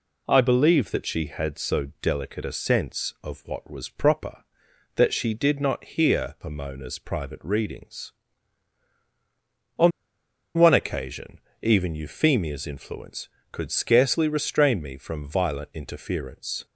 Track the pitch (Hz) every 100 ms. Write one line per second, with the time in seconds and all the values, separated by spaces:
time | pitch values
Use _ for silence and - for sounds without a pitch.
0 | _ _ - 135 123 123 151 170 110 80
1 | - 82 76 - 78 73 - 78 69 -
2 | - 73 67 - 69 - - 120 71 -
3 | - _ 73 71 - 69 - 71 65 -
4 | 147 156 - - _ _ _ _ _ -
5 | 120 - 120 110 143 143 139 123 - -
6 | 160 82 65 - 80 73 69 67 65 -
7 | - 82 69 73 78 107 101 60 - -
8 | - _ _ _ _ _ _ _ _ _
9 | _ _ _ _ _ _ _ - 175 -
10 | _ _ _ _ _ 165 170 127 - 71
11 | 67 - - - _ _ 113 104 87 78
12 | 73 - 156 127 82 73 76 69 - -
13 | 50 - - _ _ - 78 - - 117
14 | 135 - 156 151 - - 147 104 73 67
15 | - 78 73 92 87 71 73 80 71 73
16 | - 87 65 76 - - -